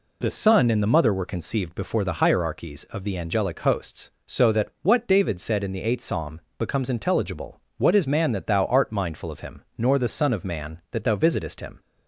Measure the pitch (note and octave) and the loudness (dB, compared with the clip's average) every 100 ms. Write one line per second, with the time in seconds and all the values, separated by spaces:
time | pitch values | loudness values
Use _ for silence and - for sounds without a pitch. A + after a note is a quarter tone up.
0 | _ _ A#2+ - G#3+ G#3+ B2 G#2+ G#2 D3+ | _ _ 0 2 4 6 4 2 4 4
1 | C3 F#2+ F2+ F2+ - A2 E2+ - F#2 A2 | 4 0 -2 -2 -2 -2 -2 -6 -2 -2
2 | F#2 E2+ E3 G2+ E2 D#2 D#2+ D2 - G#2 | -2 0 2 2 0 -4 -8 -8 -8 -6
3 | G2 F#2 E2 A2 G2 E2 C#3 D2 - - | -4 -4 -2 -2 -2 -2 -2 -2 -4 -8
4 | - _ - - A#2+ G#2+ G#2 _ F3+ A#3+ | -10 _ -8 2 4 4 -2 _ 2 2
5 | - F#3+ D#3 F#2 - G#2 G2 F#2+ F#2 B2 | 2 2 2 -2 0 0 -2 -2 -2 -2
6 | - F#2 D2+ D#2 _ _ A2+ C#3 B2 A#2+ | -2 -2 -4 -10 _ _ -4 -2 -2 -2
7 | - E3+ F2+ D#2 A#1+ - _ _ C3 G3+ | 0 -2 -2 -6 -10 -12 _ _ 2 4
8 | C3 D3 D#3+ G#2+ - G2+ F#2+ C3 - G#2 | 2 0 0 -2 0 0 4 2 2 -2
9 | F2+ D#2+ E2+ D2+ C#2+ - _ - A#2+ C#3 | -2 -4 -8 -8 -10 -14 _ -2 0 2
10 | A#2+ - D3 G#2 F#2 D#2+ D2+ E2 _ A#2 | 2 2 0 0 -2 -4 -6 -10 _ -4
11 | A2+ G#2 D#3+ C3+ E2 - F#2 - _ _ | -2 2 2 2 -4 -6 -8 -14 _ _